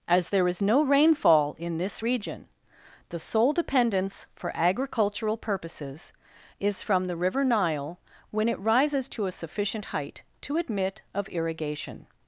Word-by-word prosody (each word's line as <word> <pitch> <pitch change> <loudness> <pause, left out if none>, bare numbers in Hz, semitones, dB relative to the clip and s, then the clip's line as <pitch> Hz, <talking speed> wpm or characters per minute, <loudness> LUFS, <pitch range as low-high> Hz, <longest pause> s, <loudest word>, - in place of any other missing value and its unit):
As 175 0 +3
there 190 -3 +3
is 180 +1 -1
no 225 +9 +4
rainfall 280 - +5
in 170 0 -4
this 190 +5 -3
region, 235 -1 -2 0.6
the 170 - -4
sole 225 - +2
dependence 235 - 0
for 175 - -6
agricultural 215 +2 +1
purposes 165 -9 -6 0.5
is 200 -1 0
from 185 -2 +1
the 175 -1 -3
River 185 +11 +1
Nile 175 - 0 0.3
when 215 +2 +1
it 235 - -1
rises 265 +6 +2
to 210 -4 -2
a 185 - -3
sufficient 205 +6 -3
height 140 -1 -5 0.2
to 290 +3 -3
admit 210 - -2
of 200 0 -2
irrigation. 160 -3 -4
200 Hz, 145 wpm, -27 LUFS, 175-230 Hz, 0.6 s, rainfall